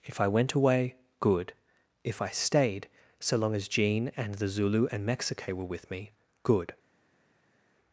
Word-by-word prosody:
If - - -12
I 100 - +4
went 115 +6 +3
away, 130 -2 +3 0.2
good; 95 -4 +2 0.5
if - - -4
I - - -3
stayed, 125 -10 +2 0.3
so - - +2
long 110 -1 0
as 100 -1 -3
Jean 105 +3 +2
and 110 -6 -4
The 100 0 -2
Zulu 105 +4 +2
and 100 -1 -5
Mexique 120 -3 -2
were 95 -1 -5
with 85 +1 -9
me, 95 +3 -8 0.3
good. - - +2
105 Hz, 160 wpm, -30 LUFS, 100-125 Hz, 0.5 s, I